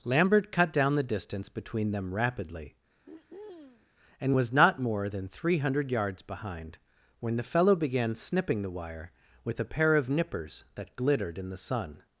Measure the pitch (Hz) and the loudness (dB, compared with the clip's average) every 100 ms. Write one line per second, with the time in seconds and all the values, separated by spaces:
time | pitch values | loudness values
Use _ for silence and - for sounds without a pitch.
0 | 120 135 185 214 208 - 175 151 135 147 | 2 4 6 4 4 2 2 4 4 2
1 | 127 104 - 98 98 - - 113 107 101 | 0 -2 -2 -6 -6 -10 -6 -2 0 -2
2 | 92 98 123 123 78 82 73 _ _ _ | -2 0 -2 -2 -8 -10 -12 _ _ _
3 | - 320 _ 370 415 349 277 226 _ _ | -20 -20 _ -16 -14 -16 -18 _ _ _
4 | _ _ 135 135 117 131 175 - 123 104 | _ _ 0 2 2 6 6 6 -2 -2
5 | 101 98 95 - 165 175 139 135 139 120 | -2 -4 -8 -4 0 0 2 0 0 0
6 | 101 95 - 95 104 85 80 - _ _ | 0 -4 -10 -8 -8 -8 -10 -16 _ _
7 | _ _ 117 117 120 170 185 185 151 123 | _ _ -2 -2 0 4 6 4 2 0
8 | 117 113 - 180 185 110 98 87 82 80 | 0 -2 -2 -2 0 -2 -2 -6 -8 -10
9 | 82 _ _ _ 117 117 113 - 156 156 | -12 _ _ _ -6 -4 -4 0 4 4
10 | 123 147 165 90 78 - - - 95 - | 2 0 0 -4 -6 -12 -14 -12 -10 -2
11 | 131 139 92 82 92 92 - 123 85 76 | 0 2 0 -6 -8 -8 -4 -4 -4 -10
12 | _ _ | _ _